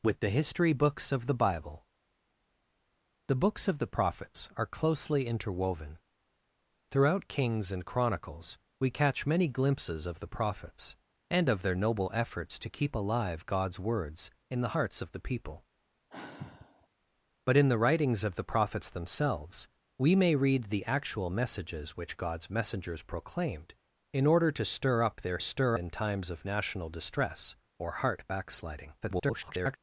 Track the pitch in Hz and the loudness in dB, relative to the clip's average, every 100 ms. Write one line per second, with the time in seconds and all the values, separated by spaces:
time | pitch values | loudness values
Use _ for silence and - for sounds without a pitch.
0 | 110 101 104 113 151 - 170 131 147 - | 2 2 2 2 0 2 2 4 2 2
1 | - 135 120 123 107 82 78 80 _ _ | -2 0 0 2 2 2 -8 -14 _ _
2 | _ _ _ _ _ _ _ _ _ _ | _ _ _ _ _ _ _ _ _ _
3 | _ _ - 131 190 - - 151 107 - | _ _ -2 2 2 2 -2 0 -2 2
4 | 92 - - - - - - - 160 156 | 2 0 -10 -10 -8 -6 -6 0 2 2
5 | - 147 123 113 110 90 92 85 73 80 | 0 0 0 -2 -2 0 0 -2 -8 -14
6 | _ _ _ _ _ _ _ _ _ 135 | _ _ _ _ _ _ _ _ _ 4
7 | 143 185 - - 123 113 95 92 - 123 | 4 2 -2 -2 0 0 -2 -4 -2 0
8 | 120 90 - 80 - - _ _ 131 - | 2 0 -6 -10 -12 -12 _ _ -2 2
9 | 147 - 143 170 165 127 135 139 - 80 | 2 2 0 2 2 2 2 2 -2 -2
10 | 82 85 85 - 107 101 - - - - | -4 -6 -8 -2 -2 -2 -12 -8 -10 -10
11 | _ _ _ 175 156 101 95 92 107 110 | _ _ _ 2 4 2 2 2 2 2
12 | 92 110 117 - 82 - - - 143 113 | 0 0 -2 -4 -8 -8 -10 -2 -2 0
13 | 101 120 98 82 - 95 95 92 98 113 | 0 0 0 -4 -2 0 0 -2 -2 -2
14 | 76 78 - _ _ 123 120 165 117 - | -2 -6 -10 _ _ -2 0 0 0 -2
15 | 98 - - 127 - 78 _ _ _ _ | -6 -8 -6 -6 -6 -12 _ _ _ _
16 | _ - - - - - - _ _ _ | _ -16 -14 -14 -16 -16 -20 _ _ _
17 | _ _ _ _ - 135 139 117 120 160 | _ _ _ _ 4 6 6 6 4 4
18 | 143 110 104 - 98 113 107 107 - 92 | 2 2 0 -2 0 2 2 0 -4 -4
19 | 82 - 147 82 76 - - _ _ - | -2 0 0 0 -6 -8 -10 _ _ 2
20 | 139 185 180 143 135 135 107 104 107 139 | 4 6 6 4 4 2 2 -2 0 -2
21 | - 107 90 95 123 - 85 80 73 - | -2 -4 -2 0 0 -2 -4 -8 -8 -8
22 | 85 - 87 82 - 104 110 101 90 80 | -10 -4 -4 -4 -4 -2 -2 -4 -6 -8
23 | - 85 - - 170 78 78 - _ _ | -6 -8 -6 -4 -4 -6 -12 -20 _ _
24 | _ 135 143 170 165 - - - 135 120 | _ 2 4 6 4 2 -2 0 2 4
25 | 113 - 110 - - - 131 113 87 - | 2 0 -4 0 -2 2 2 2 -2 -2
26 | 107 101 90 85 98 104 101 98 82 82 | -2 -2 -2 -6 -4 -2 -2 -4 -6 -6
27 | - - 131 - - - _ _ 85 - | -4 -2 -2 -4 -8 -10 _ _ -6 -2
28 | 127 98 - 95 - - 82 76 73 - | -2 -2 -4 -6 -4 -6 -4 -10 -14 -8
29 | 165 90 139 113 - 90 87 - | -2 0 0 -2 -6 -2 -2 -2